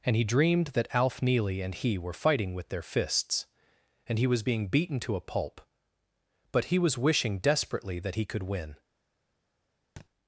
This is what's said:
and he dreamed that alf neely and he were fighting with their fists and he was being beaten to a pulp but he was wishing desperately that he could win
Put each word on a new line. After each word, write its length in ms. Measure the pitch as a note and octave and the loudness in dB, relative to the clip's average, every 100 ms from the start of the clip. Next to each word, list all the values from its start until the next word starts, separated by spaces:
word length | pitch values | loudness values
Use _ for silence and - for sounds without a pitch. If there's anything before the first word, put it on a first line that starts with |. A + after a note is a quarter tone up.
and 120 | - | 2
he 80 | A2 | 2
dreamed 440 | G#2+ A#2+ E3 F3 E3 | 2 4 4 2 2
that 260 | - - | -2 0
alf 280 | B2 C3 - | 2 2 2
neely 400 | B2+ B2 G2+ F#2+ | 2 2 2 -2
and 140 | F#2 | -4
he 220 | F2+ B2+ F#2+ | -2 0 0
were 160 | F2 | -4
fighting 420 | - D#3+ C#3+ F#2+ | 0 0 2 -2
with 160 | F#2 - | -4 -6
their 120 | F2+ | -8
fists 640 | - B2+ - - - - - _ _ _ _ _ - | -2 -2 0 -4 -2 -6 -8 _ _ _ _ _ -4
and 100 | A2 | 0
he 100 | B2+ | 2
was 160 | B2 | 2
being 260 | G#2+ A2+ G2 | 0 -2 2
beaten 320 | C#3 F3 C3+ | 0 0 -4
to 140 | - F#2+ | -2 -4
a 60 | |
pulp 400 | - - D3 - _ _ _ _ _ _ _ _ _ | -2 -4 -4 -8 _ _ _ _ _ _ _ _ _
but 140 | B2 - | -2 2
he 140 | F3+ | 2
was 180 | E3+ B2 | 2 2
wishing 420 | C#3 D#3 A#2 F#2+ | 2 2 0 0
desperately 600 | C#3 D3+ - - G2 F2 | 2 2 -2 -6 -4 -4
that 160 | F#2+ | -2
he 120 | A2 | -4
could 180 | G#2+ A2 | -4 -4
win 320 | F#2 F#2+ D#2 D2+ _ _ _ _ _ _ _ _ _ _ _ - - _ | -2 -4 -6 -12 _ _ _ _ _ _ _ _ _ _ _ -20 -20 _